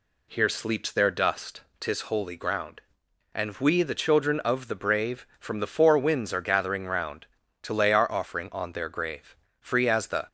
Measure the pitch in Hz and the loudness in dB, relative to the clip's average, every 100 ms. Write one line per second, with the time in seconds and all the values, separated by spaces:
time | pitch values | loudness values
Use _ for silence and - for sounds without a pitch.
0 | _ _ _ - 107 - 110 110 - - | _ _ _ 0 0 2 -4 -4 -2 2
1 | 101 90 92 - - - _ _ - 104 | 2 4 0 0 -12 -16 _ _ -4 -4
2 | - 107 92 87 90 95 80 - _ _ | -2 -4 -4 -6 -4 -4 -6 -14 _ _
3 | _ _ _ - 107 101 143 175 160 113 | _ _ _ -6 -6 0 2 2 0 -2
4 | - 151 143 147 113 131 120 98 101 107 | 2 4 4 0 0 -2 -4 -4 0 2
5 | 113 123 - _ - 107 101 - 160 151 | 0 -6 -14 _ -8 -4 -4 4 6 6
6 | 143 147 101 92 87 98 92 95 92 92 | 2 0 -2 -4 0 0 0 -4 -2 -4
7 | 80 73 - _ _ _ - 107 104 107 | -4 -10 -20 _ _ _ -4 2 4 4
8 | 113 101 87 87 92 95 87 85 80 87 | 4 -2 -4 -8 -8 -8 -6 -6 -6 -4
9 | 82 76 - _ _ _ - 123 123 110 | -6 -6 -14 _ _ _ -2 0 2 2
10 | - 82 - | 0 -4 -4